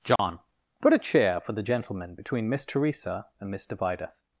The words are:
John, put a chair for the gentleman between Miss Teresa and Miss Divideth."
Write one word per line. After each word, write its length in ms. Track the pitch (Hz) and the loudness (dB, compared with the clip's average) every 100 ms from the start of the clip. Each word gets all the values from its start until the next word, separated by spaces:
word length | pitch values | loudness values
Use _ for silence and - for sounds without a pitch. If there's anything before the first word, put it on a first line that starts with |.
John, 360 | - 123 95 82 _ _ _ _ | 2 2 2 -4 _ _ _ _
put 120 | 285 | 4
a 60 | 320 | 4
chair 400 | - 151 101 87 | 4 4 4 2
for 120 | - | -2
the 80 | 110 | -4
gentleman 540 | 104 120 - 98 87 | 0 -2 -2 -8 -8
between 340 | 87 - 123 110 | -12 -6 -2 -2
Miss 160 | 139 | -2
Teresa 640 | - 139 151 143 95 92 - _ | -2 0 0 -2 -6 -6 -8 _
and 120 | 98 | -8
Miss 160 | 98 - | -6 -6
Divideth." 560 | 104 92 90 80 _ _ _ | -2 -2 -2 -8 _ _ _